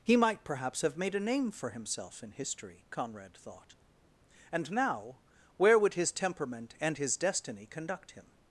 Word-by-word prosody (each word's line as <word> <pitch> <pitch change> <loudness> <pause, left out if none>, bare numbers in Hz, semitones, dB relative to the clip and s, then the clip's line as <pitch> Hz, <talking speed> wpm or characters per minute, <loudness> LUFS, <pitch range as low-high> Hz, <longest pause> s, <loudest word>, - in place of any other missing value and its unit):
He 235 +2 +7
might 225 -3 +4
perhaps 130 -4 -3
have 160 -1 0
made 195 +2 -1
a - - +2
name 240 +3 0
for 130 - -7
himself 115 -2 -6
in - - -13
history, - - -7
Conrad 100 -6 -8
thought, - - -18 0.8
and 165 +1 -2
now 260 +5 -1 0.4
where 225 +2 +10
would 200 -3 +5
his 175 -3 +2
temperament 135 -11 -4
and 155 -1 0
his 140 -5 +1
destiny 165 - -1
conduct 160 +4 -8
him - - -21
165 Hz, 170 wpm, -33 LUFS, 125-200 Hz, 0.8 s, where